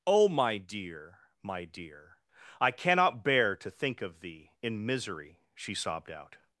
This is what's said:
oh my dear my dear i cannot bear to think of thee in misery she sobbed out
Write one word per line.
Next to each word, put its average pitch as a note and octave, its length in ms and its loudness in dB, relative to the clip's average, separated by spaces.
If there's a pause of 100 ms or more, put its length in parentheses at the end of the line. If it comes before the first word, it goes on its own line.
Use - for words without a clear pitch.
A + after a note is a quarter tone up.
oh G#3 200 8
my B2+ 300 4
dear F2+ 600 -10 (240)
my F#2 220 -6
dear D#2+ 520 -16 (420)
i B2+ 120 4
cannot F3+ 520 2
bear B2 320 2
to - 160 -12
think C3+ 300 -6
of F2 200 -10
thee D#2+ 300 -16 (100)
in A2 240 -6
misery G2+ 540 -6 (160)
she - 180 -10
sobbed E2 360 -6
out D2+ 280 -16 (220)